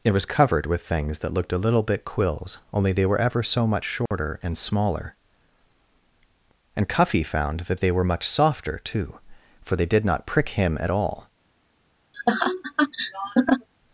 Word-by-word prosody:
It 115 - +3
was 100 - +5
covered 135 - +3
with 85 0 -2
things 75 -2 -4
that - - -5
looked 90 -1 -3
a 90 - 0
little 115 +3 +2
bit 105 -2 -2
quills, - - -2 0.2
only 100 -2 +2
they 95 +1 +1
were 100 +2 +1
ever 120 0 +1
so 115 +1 +2
much 105 -3 -1
shorter 75 +1 -4
and 85 -3 -4
smaller. 100 -2 +3 1.6
And - - -1
Cuffy - - +2
found 80 +2 -3
that 90 +1 -4
they 95 - +2
were 90 +1 +1
much 85 -1 +1
softer, 150 +1 +3
too, - - -5 0.5
for - - -2
they 85 - 0
did 110 +3 +3
not 90 - -1
prick - - +1
him 90 -6 0
at - - -2
all. - - -3
95 Hz, 160 wpm, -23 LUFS, 85-110 Hz, 1.6 s, was